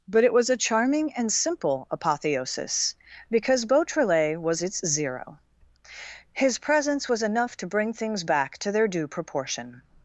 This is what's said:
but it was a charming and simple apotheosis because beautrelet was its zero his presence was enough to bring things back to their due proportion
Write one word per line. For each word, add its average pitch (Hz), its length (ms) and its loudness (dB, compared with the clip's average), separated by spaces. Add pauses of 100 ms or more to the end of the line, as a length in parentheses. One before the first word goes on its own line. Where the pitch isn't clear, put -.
but 220 160 6
it 240 100 4
was 240 160 4
a 254 80 4
charming 269 560 2
and 226 180 -2
simple 160 600 0
apotheosis - 1040 -2 (340)
because 233 360 2
beautrelet 196 760 2
was 165 200 0
its 185 240 -4
zero 147 520 -4 (960)
his 269 260 0
presence 285 520 0
was 233 140 0
enough 233 360 0
to - 80 -8
bring 214 260 -2
things 220 320 -4
back 147 360 0
to 202 140 -4
their 220 160 2
due 170 200 -2
proportion 127 760 -8 (220)